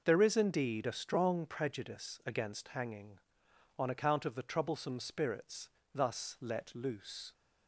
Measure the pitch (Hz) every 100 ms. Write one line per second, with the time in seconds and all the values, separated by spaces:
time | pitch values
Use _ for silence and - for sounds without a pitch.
0 | - 165 214 226 208 165 131 110 117 -
1 | - 156 185 175 160 - 147 - 110 107
2 | - - - 117 107 104 - - 120 104
3 | 104 101 _ _ _ _ _ - 131 123
4 | 151 151 151 120 - 165 156 156 - 123
5 | - - 143 104 - - - _ _ -
6 | 127 - - - 120 113 - 120 131 104
7 | - - - _ _ _